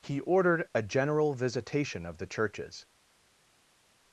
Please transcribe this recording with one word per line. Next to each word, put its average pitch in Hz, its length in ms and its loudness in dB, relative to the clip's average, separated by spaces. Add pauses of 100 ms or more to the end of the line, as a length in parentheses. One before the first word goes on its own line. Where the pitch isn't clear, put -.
He 139 180 -4
ordered 175 520 4
a 120 80 4
general 143 540 2
visitation 123 720 -2
of 85 100 -12
the 95 80 -8
churches. - 640 -4 (1300)